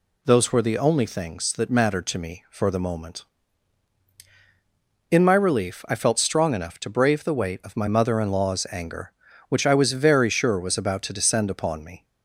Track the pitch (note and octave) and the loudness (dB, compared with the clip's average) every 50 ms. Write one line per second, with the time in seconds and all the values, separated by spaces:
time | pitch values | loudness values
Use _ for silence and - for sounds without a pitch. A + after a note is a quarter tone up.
0 | _ _ _ _ _ - B2 A#2+ A#2 - - A#2+ G#2+ A2+ A2 G2+ C3+ D3+ E3 D3 | _ _ _ _ _ 4 6 6 4 2 0 0 2 0 -2 2 2 2 2 2
1 | A2+ - - G2+ F2 E2 D#2+ E2+ - - - - A2+ - B2+ A#2+ A#2 G#2+ G2 F2+ | -2 -2 -4 -8 -10 -10 -10 -8 -8 -6 -4 -4 -2 0 2 2 2 2 0 -2
2 | E2+ - - F#2 E2+ E2 E2+ - _ _ _ - G#2+ G2+ F#2 F#2 F2+ F2 E2+ D#2+ | -4 -4 -6 -6 -8 -8 -12 -14 _ _ _ -2 -2 0 0 0 -4 -4 -6 -8
3 | E2 E2 - - - _ _ _ _ _ _ _ _ _ _ _ _ _ _ _ | -10 -14 -16 -18 -20 _ _ _ _ _ _ _ _ _ _ _ _ _ _ _
4 | _ _ _ - - _ _ _ _ _ _ _ _ _ _ _ _ _ _ _ | _ _ _ -20 -20 _ _ _ _ _ _ _ _ _ _ _ _ _ _ _
5 | _ _ E3 E3+ F3+ F3+ F#3 G3+ G3+ F#3 D3 A2 F#2 F2+ - - - - B2 - | _ _ 4 6 6 6 6 4 4 2 0 0 -2 -4 -8 -12 -6 -6 -6 0
6 | - B2 A2+ - - - - D#3 D#3+ D#3+ B2 F#2+ E2 E2+ - - - G2 G#2 B2+ | 2 2 2 2 -2 0 2 2 2 2 0 -2 -4 -6 -10 -12 -14 -6 0 2
7 | B2+ C#3+ D3+ D3 - E3+ D#3 B2 G2+ F#2 F#2 G2 - G2+ - A2+ G#2 G#2 G#2 A2+ | 2 2 2 0 -2 -4 -2 -2 -2 -2 -4 -6 -12 -12 -6 -4 -2 0 2 2
8 | A#2 B2 A2+ A2 G#2+ G2+ G2 F#2+ G2 F#2+ F#2+ F#2 - - - F2+ E2+ E2 E2+ E2+ | 2 2 0 -2 -2 -2 0 0 0 0 -2 -4 -6 -8 -8 -10 -10 -10 -10 -12
9 | F#2 - _ _ _ - - - _ _ C3+ B2+ - C#3+ C#3+ C#3 C#3 A#2+ C3 B2+ | -12 -14 _ _ _ -20 -20 -20 _ _ -4 0 2 2 4 4 2 0 0 2
10 | C#3 D#3 D3 C3+ A#2+ G#2+ - - - B2+ G#2 F#2 F2 F#2 - - F#2+ G#2 F#2+ G2 | 2 4 4 4 2 2 0 0 0 0 0 -2 -2 -4 -4 -2 -2 -4 -4 -4
11 | - - G2 G2+ - - - A2+ G#2+ G2 F#2 - - F2 D#2+ D#2 D2+ E2+ E2+ - | -6 -10 -8 -2 -2 0 0 0 -2 -2 -4 -4 -4 -6 -6 -6 -10 -16 -18 -20
12 | _ _ _ _ | _ _ _ _